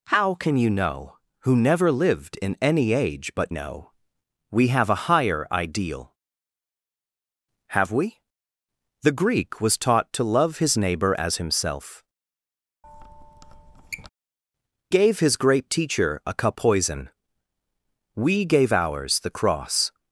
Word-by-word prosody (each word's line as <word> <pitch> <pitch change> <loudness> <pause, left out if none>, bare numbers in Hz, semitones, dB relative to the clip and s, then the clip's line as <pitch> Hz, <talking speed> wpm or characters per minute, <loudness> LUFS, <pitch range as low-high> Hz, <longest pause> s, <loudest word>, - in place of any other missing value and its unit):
"How 195 -2 +2
can 155 -5 -1
you 120 -2 +2
know, 95 -10 -4 0.2
who 130 0 +2
never 165 +9 +3
lived 85 - -1
in 95 -2 -5
any 145 -8 +2
age 70 -10 -3
but - - -4
know 70 -5 -11 0.6
we 120 +4 +3
have 120 -4 +1
a 105 - -1
higher 170 -2 +2
ideal." 85 -6 -5 1.5
"Have - - 0
we? - - -2 0.8
The 150 +1 +4
Greek 195 - -1
was 110 -3 +3
taught 120 -3 +1
to 125 - -1
love 135 +8 +1
his 150 -7 +2
neighbor 95 -1 0
as 85 +1 -1
himself. 75 -3 -4 2.8
Gave 205 +2 +3
his 150 -7 +4
great 135 -1 +2
teacher 145 - -1
a - - -5
cup - - -2
poison. 85 -9 0 1.0
We 190 - +1
gave 140 -8 +3
ours 75 -8 +1
the - - -7
cross." - - 0
115 Hz, 120 wpm, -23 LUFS, -, 2.8 s, The